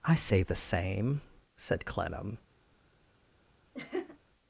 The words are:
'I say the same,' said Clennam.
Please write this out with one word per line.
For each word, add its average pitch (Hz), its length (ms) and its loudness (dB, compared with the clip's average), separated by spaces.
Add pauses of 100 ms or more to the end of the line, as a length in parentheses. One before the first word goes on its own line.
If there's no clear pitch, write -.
'I 165 120 4
say 98 280 4
the 87 120 -2
same,' 98 640 0 (340)
said - 300 -2
Clennam. 87 540 -8 (2000)